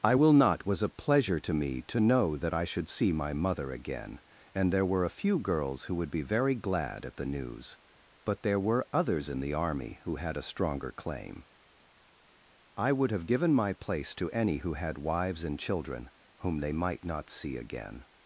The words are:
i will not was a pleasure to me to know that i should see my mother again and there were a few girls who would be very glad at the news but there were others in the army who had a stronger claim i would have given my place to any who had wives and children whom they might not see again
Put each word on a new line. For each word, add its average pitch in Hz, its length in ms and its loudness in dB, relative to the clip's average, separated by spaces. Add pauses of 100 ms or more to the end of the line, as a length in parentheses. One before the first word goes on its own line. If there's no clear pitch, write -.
i 113 120 6
will 151 180 8
not 127 340 6
was 95 160 2
a 104 60 2
pleasure 120 540 2
to - 140 0
me 67 280 0
to - 180 -2
know 107 360 4
that 82 180 -2
i 85 100 0
should 85 240 -4
see 101 240 0
my 73 220 -2
mother 76 380 -2
again 64 500 -8 (320)
and 92 180 2
there 95 140 4
were 92 180 2
a - 160 -4
few 196 200 2
girls 76 460 -2
who 92 100 -2
would 85 140 -2
be 80 120 -2
very 117 320 0
glad 80 500 -4
at 64 120 -10
the 67 100 -6
news 64 520 -6 (460)
but - 200 -2
there 101 160 2
were 110 320 0
others 95 360 0
in 67 120 -2
the 71 140 -2
army 73 500 -2
who 80 120 -2
had 78 220 -4
a 71 120 -8
stronger 71 420 -2
claim 57 540 -10 (1300)
i 113 160 0
would 131 180 2
have 87 160 -2
given 139 300 4
my 104 180 2
place 80 440 -4
to 85 160 -2
any 104 260 2
who 78 160 -2
had 78 240 -4
wives 82 440 -2
and 76 160 -2
children 67 520 -4 (280)
whom 80 220 -2
they 73 120 -2
might 87 300 -2
not 78 280 -6
see 65 260 -6
again 57 480 -10 (200)